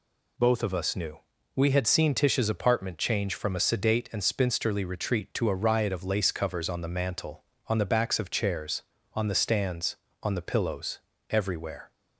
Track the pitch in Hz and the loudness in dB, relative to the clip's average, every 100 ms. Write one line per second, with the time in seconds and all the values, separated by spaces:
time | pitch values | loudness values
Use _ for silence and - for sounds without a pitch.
0 | _ _ _ _ 123 123 101 90 - 92 | _ _ _ _ 4 4 0 -2 -2 -4
1 | 80 76 _ _ _ - 139 139 120 - | -6 -8 _ _ _ 0 4 4 4 2
2 | 156 131 139 - 107 104 123 123 95 87 | 2 2 2 2 0 2 2 2 -2 -4
3 | - 107 98 - 104 92 - 110 110 117 | -2 0 -2 -2 -2 0 0 2 2 2
4 | - 107 - - 123 - 113 101 92 90 | 0 -4 -4 0 0 0 -2 -2 -4 -6
5 | - 113 98 - 113 95 110 110 107 90 | 0 -2 -2 -2 0 2 2 2 2 -2
6 | 92 101 101 - 98 90 82 87 85 87 | 0 0 0 0 -2 -2 -4 -4 -2 -2
7 | 92 87 78 76 _ _ - 113 98 113 | -2 -4 -10 -12 _ _ -2 0 2 2
8 | 113 - 98 - 104 85 76 - _ _ | 2 -2 -2 -2 0 0 -4 -10 _ _
9 | _ - 104 95 - 110 95 85 - - | _ -4 0 0 0 0 0 -2 -6 -8
10 | _ _ 107 95 - 117 87 71 - - | _ _ -2 -2 0 0 0 -4 -8 -12
11 | _ _ _ 110 98 82 80 73 - _ | _ _ _ 0 0 -4 -6 -10 -16 _
12 | _ | _